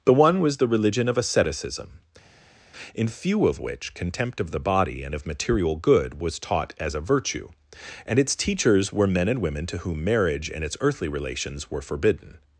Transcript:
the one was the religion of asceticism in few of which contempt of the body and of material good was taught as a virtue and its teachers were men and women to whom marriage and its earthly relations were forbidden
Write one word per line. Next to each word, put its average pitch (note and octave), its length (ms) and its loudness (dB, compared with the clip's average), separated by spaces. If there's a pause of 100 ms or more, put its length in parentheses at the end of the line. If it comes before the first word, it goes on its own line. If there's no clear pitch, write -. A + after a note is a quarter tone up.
the B2+ 80 8
one D#3 260 6
was D3+ 180 2
the C3 100 2
religion A2+ 400 2
of B2 100 0
asceticism - 800 -2 (960)
in A#2 140 0
few F3+ 380 0
of C#2 140 2
which B1 340 -8
contempt A#2+ 460 -4
of E2+ 120 -4
the D2+ 80 -4
body C#2+ 440 0
and C#2 100 -8
of D2 120 -8
material D#2+ 500 0
good D#2 460 4
was E2 180 -4
taught D#2 400 -4
as D2+ 140 -4
a D2+ 80 -6
virtue - 480 -4 (560)
and - 120 0
its C3+ 180 0
teachers A2 540 2
were G2+ 180 2
men F2+ 200 2
and B2+ 140 -2
women D2+ 240 -2
to - 120 -8
whom E2 240 -4
marriage E2 480 0
and D#2 140 -8
its D2 160 -8
earthly C#3 300 -2
relations C#2 600 -8
were D2 120 -6
forbidden D#2 560 -2 (220)